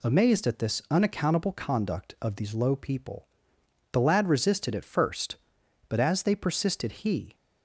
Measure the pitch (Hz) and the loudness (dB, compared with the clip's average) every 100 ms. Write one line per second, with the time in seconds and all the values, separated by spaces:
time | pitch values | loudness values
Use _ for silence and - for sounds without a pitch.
0 | 117 147 240 220 123 - 110 - _ 165 | 2 4 4 4 0 -2 -4 -4 _ 2
1 | 208 - 151 165 202 - - 123 95 85 | 2 0 0 2 -2 -6 -2 -2 0 -4
2 | - - 113 101 104 110 127 139 - 131 | -8 -6 -6 -4 -6 0 0 0 -4 -6
3 | - - _ _ _ _ _ _ _ 127 | -6 -14 _ _ _ _ _ _ _ 2
4 | 131 190 190 139 196 202 - 104 - - | 4 4 4 2 2 0 -2 -6 -2 0
5 | 139 - - - _ _ _ _ _ 113 | 0 -2 -10 -12 _ _ _ _ _ 0
6 | 139 190 - 208 185 - 202 - 113 - | 0 0 0 0 -2 -2 -2 -2 -6 -4
7 | 214 151 92 _ _ _ | -4 -4 -6 _ _ _